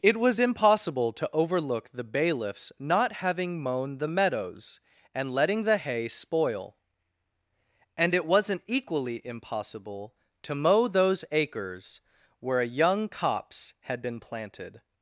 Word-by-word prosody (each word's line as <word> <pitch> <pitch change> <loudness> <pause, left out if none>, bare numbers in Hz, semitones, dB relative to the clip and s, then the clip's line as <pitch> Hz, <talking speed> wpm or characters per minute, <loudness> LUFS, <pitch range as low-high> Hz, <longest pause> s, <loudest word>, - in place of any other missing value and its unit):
It 220 +3 +6
was 245 0 +4
impossible 210 - +4
to - - -4
overlook 155 -7 0
the 125 0 -9
bailiff's 130 -3 -1
not 180 - +2
having 180 -3 -2
mown 130 +1 -3
the 150 +1 -2
meadows 190 +3 -1 0.3
and 130 0 -4
letting 200 +11 +2
the 215 0 +5
hay 120 - -3
spoil; 160 +7 -2 1.2
and 170 +1 +3
it 180 -3 +3
wasn't 195 +1 +3
equally 155 - -2
impossible 105 -2 -8 0.3
to 145 - -4
mow 195 +11 +5
those 190 -3 +3
acres 95 -12 -3 0.4
where 125 0 0
a - - +1
young 175 - +2
copse - - -3
had 125 -1 -6
been 120 -1 -6
planted. 110 -2 -11
155 Hz, 130 wpm, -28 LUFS, 125-190 Hz, 1.2 s, It